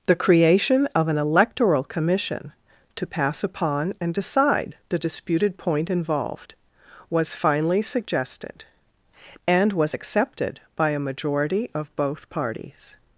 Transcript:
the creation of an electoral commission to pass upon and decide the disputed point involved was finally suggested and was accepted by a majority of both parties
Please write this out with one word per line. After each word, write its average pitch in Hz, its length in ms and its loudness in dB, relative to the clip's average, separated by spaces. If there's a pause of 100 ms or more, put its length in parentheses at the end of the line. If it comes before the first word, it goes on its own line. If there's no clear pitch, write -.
the 180 100 4
creation 190 800 4
of 160 120 2
an 156 100 0
electoral 160 680 2
commission - 680 -2 (420)
to - 100 -4
pass 147 380 -2
upon 160 560 -2
and 170 140 -4
decide 269 640 0 (140)
the 175 100 -2
disputed 170 580 -2
point 160 320 -2
involved 165 680 -4 (540)
was 165 260 0
finally 160 460 2
suggested - 840 -4 (800)
and 190 280 4
was 156 220 0
accepted - 680 -2 (160)
by 156 140 2
a 147 80 -2
majority 143 760 -2
of 151 240 -8
both 143 320 -4
parties - 680 -8 (200)